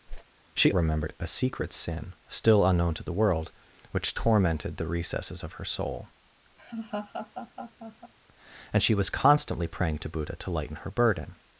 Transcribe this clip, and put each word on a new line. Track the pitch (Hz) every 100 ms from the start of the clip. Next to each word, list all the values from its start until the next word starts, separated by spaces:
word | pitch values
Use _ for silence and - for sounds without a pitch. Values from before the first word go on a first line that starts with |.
| - - - _ _ -
She | -
remembered | 98 80 78 76 -
a | 90
secret | - 127 - -
sin, | - - 80 90 - _
still | - 113 107 92
unknown | 87 85
to | 80
the | -
world, | 87 107 80 78 - - - -
which | 92 -
tormented | - 120 110 90 78 85 82
the | 80
recesses | 85 85 - - 78
of | 80
her | -
soul, | 87 - 71 64 - _ _ _ _ _ - 226 220 208 208 - 233 - 226 - 233 _ 226 226 - _ _ _ - - -
and | 107
she | - 101
was | 95
constantly | - 139 147 - 85 87
praying | - 85 76
to | -
Buddha | 80 73 -
to | -
lighten | 82 73 73
her | -
burden. | 98 120 85 73 - _